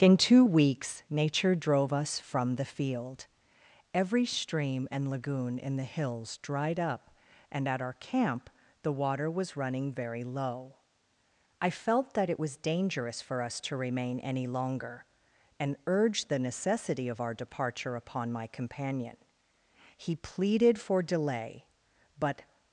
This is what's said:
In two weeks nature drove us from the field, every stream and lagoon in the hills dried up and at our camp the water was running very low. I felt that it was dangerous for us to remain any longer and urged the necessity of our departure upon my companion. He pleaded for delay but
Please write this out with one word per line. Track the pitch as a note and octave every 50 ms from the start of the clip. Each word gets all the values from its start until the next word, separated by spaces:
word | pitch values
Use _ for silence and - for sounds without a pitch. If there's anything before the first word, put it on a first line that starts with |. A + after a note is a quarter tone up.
In | F#3 F#3 F#3
two | F3+ - - A#3+ B3+
weeks | B3+ A3+ E3 D#3+ D3 C#3 C3 - - - - - - _
nature | D3+ D3+ D3+ D3+ - - - F#3 F#3
drove | E3 - D#3 C#3+ C#3 C#3 C3+
us | C#3+ C#3 D3+ - - -
from | - - - C3+ B2 B2 B2+
the | A#2+ C3+
field, | - - - C#3+ C3+ B2+ A#2+ A#2+ B2+ C3 - - _ _ _ _ _ _ _ - - - - _ _ -
every | F#3 F#3+ F#3 A3+ B3 B3
stream | A#3+ - - - - - D#3 C#3+ C3+ C3+ C3 C3 -
and | - C#3 C#3 C3+
lagoon | C3+ C3 A#2+ C#3+ C#3 C3 B2+ B2 B2 B2+
in | - C#3 C3+
the | C3+ C3 A#2+
hills | - D#3+ D3+ B2+ A#2+ A#2 A2+ - -
dried | - - - C#3+ C#3 D3 D#3 E3+ F3
up | E3+ D#3+ B2+ A2+ _ - - _ _ _ - - - _
and | - C#3+ C3+
at | C3+ C3 B2+
our | B2+ B2+ B2+
camp | _ - - - C4 B3 D3+ A#2+ B2+ - - _ _ _ _ _ _ -
the | D#3 C#3+
water | C3+ C#3 C3+ C3+ C3+ D3+ D#3+
was | E3 F#3 F#3 - -
running | C#3+ C3+ C3 C3 C3 C#3 C#3
very | B2+ C3 B2 A#2 A#2 A#2+ B2
low. | B2 B2+ C#3 C3+ B2+ A#2+ B2+ C3 C3 - _ _ _ _ _ _ _ _ _ _ _ _ _ _ _ _ _
I | - F3+
felt | - - - A#3 A3+ B3 C4+ - -
that | G#3+ F#3+ F3
it | E3 -
was | D#3 D3+ C3+
dangerous | - - D#3 D#3+ F3 F#3+ F#3+ - D3 A#2+ A#2 A#2 -
for | - - C3+ B2
us | A#2+ A#2 - -
to | - - D3
remain | B2+ C3 B2 B2 B2+ B2 B2 B2 B2+
any | - C3+ C3 C3 B2+
longer | B2 B2 B2+ B2+ C3 C3+ B2 - A#2+ A#2+ B2 - _ _ _ _ _ _ _ _ _ _ _
and | C#3+ C#3 C#3+ - _
urged | F3 F#3 G3+ A3 A#3 G#3 - - -
the | D3 C3
necessity | B2+ B2+ - - - F#3 G#3+ A#3 - - D3+ B2 B2+ B2
of | A#2 G#2
our | B2 A#2 A2+
departure | - B2 _ - - C#3 B2 - - - C3+ B2
upon | A#2 _ - - C3 A#2 A#2+
my | A#2+ A#2 A2+
companion. | A2 - - B2+ A#2+ - - C#3 C3+ C3+ C3 A#2 A#2 - _ _ _ _ _ _ _ _ _ _ _ _ _ - - -
He | _ - - E3
pleaded | - - - - - F#3 G3+ G#3+ A3 A#3+ A#3 A#3 G#3
for | - - G3 F#3 F3
delay | D3+ F3+ D#3+ D3+ D3 B2+ A#2 A2+ - - - _ _ _ _ _ _ _ _ _ _ _
but | C#3+ D3+ C#3+ C#3 - - _ _ _ _ _